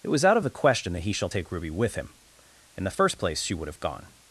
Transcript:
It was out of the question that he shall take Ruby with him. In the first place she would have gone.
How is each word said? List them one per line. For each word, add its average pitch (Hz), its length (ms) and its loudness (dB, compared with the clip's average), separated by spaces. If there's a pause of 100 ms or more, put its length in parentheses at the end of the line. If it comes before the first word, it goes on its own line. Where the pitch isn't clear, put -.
It - 60 -6
was 151 160 2
out 208 120 8
of 202 80 2
the 139 60 0
question 117 440 2
that 85 100 -4
he 104 80 -2
shall 95 180 -2
take 87 240 -4
Ruby 82 200 -4
with 104 240 0
him. - 180 -8 (640)
In 95 60 -4
the 95 80 0
first 190 260 0
place 82 240 -2
she - 140 -4
would 78 120 -6
have 76 140 -12
gone. 71 260 -6 (240)